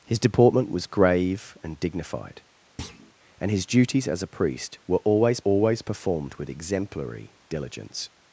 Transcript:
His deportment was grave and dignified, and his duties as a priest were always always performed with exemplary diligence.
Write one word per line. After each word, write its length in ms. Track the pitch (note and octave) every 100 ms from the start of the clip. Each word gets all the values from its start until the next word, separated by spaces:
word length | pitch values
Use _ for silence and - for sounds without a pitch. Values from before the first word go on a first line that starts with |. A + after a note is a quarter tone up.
His 140 | - A#2
deportment 500 | A#2+ A2+ A#2+ B2 A2
was 180 | F2+ -
grave 680 | - F#2 F2+ F#2 F#2+ - -
and 160 | E2 D#2
dignified, 640 | F2 E2+ D#2 A#1 G1+ - _ _ _ - - - - _ _ _
and 120 | F#2+
his 140 | G2+ F2+
duties 420 | A#2+ B2 C#3 B2+
as 140 | F2
a 60 | F2+
priest 500 | - E2+ B1+ - - -
were 140 | F2+
always 420 | G#2 G#2 A#2 A#2+
always 440 | G2+ G2 A2 A2+
performed 540 | - G#2+ G2 E2 C#2
with 140 | - C#2
exemplary 840 | C#2 E2+ F#2+ G2+ - B1+ A1 G#1+ _ _
diligence. 600 | D#2 C2 - G#1+ - - _ _